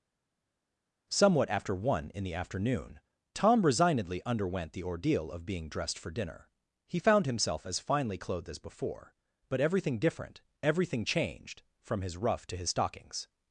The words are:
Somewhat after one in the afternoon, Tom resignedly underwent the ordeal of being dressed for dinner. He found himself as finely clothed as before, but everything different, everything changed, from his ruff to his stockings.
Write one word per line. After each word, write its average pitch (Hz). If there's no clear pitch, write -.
Somewhat 170
after 101
one 101
in 101
the 90
afternoon, 92
Tom 220
resignedly 120
underwent 95
the 92
ordeal 87
of 85
being 85
dressed 82
for -
dinner. 87
He 175
found 208
himself 104
as 92
finely 123
clothed 87
as 76
before, -
but 127
everything 156
different, -
everything 151
changed, -
from 104
his 90
ruff 101
to -
his 90
stockings. -